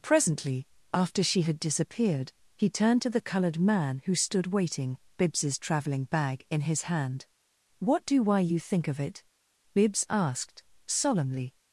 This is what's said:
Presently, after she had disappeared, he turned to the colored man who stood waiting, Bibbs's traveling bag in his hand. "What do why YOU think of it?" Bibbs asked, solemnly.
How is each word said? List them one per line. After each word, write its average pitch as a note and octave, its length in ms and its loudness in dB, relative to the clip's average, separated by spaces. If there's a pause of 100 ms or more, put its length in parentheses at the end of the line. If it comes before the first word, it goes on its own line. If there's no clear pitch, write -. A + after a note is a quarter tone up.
Presently, C#3+ 640 0 (260)
after F3+ 300 0
she F3+ 200 2
had D#3 160 0
disappeared, D#3 720 -2 (240)
he G#3 120 2
turned A#3 340 2
to B3+ 60 -2
the A3 120 0
colored F3 380 -2
man E3 460 2
who F#3 100 0
stood F#3 320 -2
waiting, D#3 500 -2 (200)
Bibbs's D3+ 420 0
traveling C#3+ 460 -2
bag C3+ 460 -2
in D3+ 120 0
his D#3 200 -2
hand. C3+ 440 -4 (520)
"What C4 280 0
do C4+ 160 2
why G3+ 180 4
YOU E3+ 180 2
think E3 300 -2
of C#3+ 120 -4
it?" D3 240 -8 (500)
Bibbs G3+ 340 2
asked, E3 540 -2 (240)
solemnly. C3 680 -2 (180)